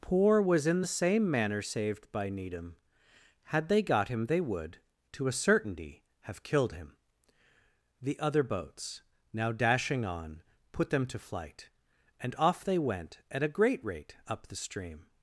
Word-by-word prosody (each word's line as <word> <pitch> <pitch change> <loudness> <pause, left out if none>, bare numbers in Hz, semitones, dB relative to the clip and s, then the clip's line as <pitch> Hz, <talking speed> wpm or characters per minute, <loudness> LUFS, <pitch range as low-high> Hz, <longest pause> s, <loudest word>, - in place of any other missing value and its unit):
Poor 205 +3 +6
was 170 -5 +4
in 170 +2 +4
the 185 - 0
same 190 +4 +3
manner 105 -7 +1
saved 105 0 -4
by 100 -3 -3
Needham; 90 -3 -9 0.7
had 155 +1 -1
they 210 +1 +5
got 190 - +2
him 115 -2 -2
they 165 +3 +3
would, 85 - -5 0.3
to 135 - -3
a 130 - +1
certainty, 105 - +1 0.2
have - - -12
killed - - +2
him. 75 -4 -15 1.0
The 140 +3 -4
other 150 -1 +2
boats, 90 - -7 0.3
now 110 +1 -1
dashing 120 +2 +2
on, 80 -3 -8 0.3
put 170 - -2
them 140 -4 +2
to 125 -3 -8
flight, - - -11 0.5
and 125 0 -5
off 170 +3 +3
they 190 -3 +2
went 95 - -3
at 135 +2 -3
a 155 - +3
great 220 - +3
rate 75 - -9
up - - -7
the - - -14
stream. 85 -5 -8
125 Hz, 165 wpm, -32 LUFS, -, 1.0 s, Poor